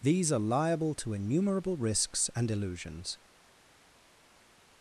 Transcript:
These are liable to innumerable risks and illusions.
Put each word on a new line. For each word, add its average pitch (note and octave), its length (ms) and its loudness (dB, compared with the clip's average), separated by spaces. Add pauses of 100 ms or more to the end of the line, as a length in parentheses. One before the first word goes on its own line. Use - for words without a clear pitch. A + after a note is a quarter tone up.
These D#3+ 300 4
are C3 80 4
liable D3+ 560 2
to - 180 -4
innumerable F3+ 640 0
risks - 600 0
and A#2 120 0
illusions. F2+ 720 -6 (1600)